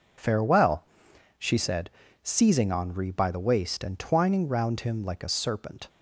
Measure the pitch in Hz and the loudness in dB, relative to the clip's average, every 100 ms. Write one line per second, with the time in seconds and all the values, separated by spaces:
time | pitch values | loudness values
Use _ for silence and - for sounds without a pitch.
0 | _ - - 110 110 185 123 76 _ _ | _ -6 0 0 4 4 4 2 _ _
1 | _ - _ _ - 117 - 87 85 _ | _ -20 _ _ -2 0 0 -4 -6 _
2 | - _ - - 226 147 101 90 90 90 | -20 _ -6 2 4 4 2 0 -2 -4
3 | 95 90 92 90 101 120 90 - 101 95 | -4 0 -2 0 2 2 0 -6 -8 -10
4 | - 160 180 196 156 123 117 117 117 113 | 0 2 2 0 0 0 0 -2 -4 -4
5 | 92 87 - - - 107 - 95 - _ | -4 -6 -6 -4 -4 -4 -8 -16 -20 _